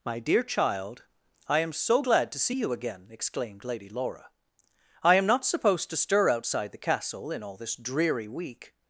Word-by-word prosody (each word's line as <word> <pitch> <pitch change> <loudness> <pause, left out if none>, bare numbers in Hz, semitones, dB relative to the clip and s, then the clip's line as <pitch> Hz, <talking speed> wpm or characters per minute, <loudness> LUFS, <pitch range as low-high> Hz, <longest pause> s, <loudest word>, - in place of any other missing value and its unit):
"My 115 -1 -5
dear 120 - +3
child, 100 - -2 0.4
I 150 - +3
am 160 0 -2
so 235 - +3
glad 255 -5 +3
to - - -5
see 250 - +2
you 255 - -2
again!" 110 -6 -6
exclaimed 110 -2 -5
Lady 115 -5 -6
Laura. 125 +5 -6 0.7
"I 175 +2 +8
am 190 0 +4
not 250 +5 +3
supposed 205 - +2
to 160 - -5
stir 200 +5 +4
outside 115 - 0
the - - -15
Castle - - -3
in - - -5
all 100 -2 -10
this 115 +2 -5
dreary 125 -2 -1
week. 125 +1 -10
130 Hz, 190 wpm, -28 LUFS, -, 0.7 s, I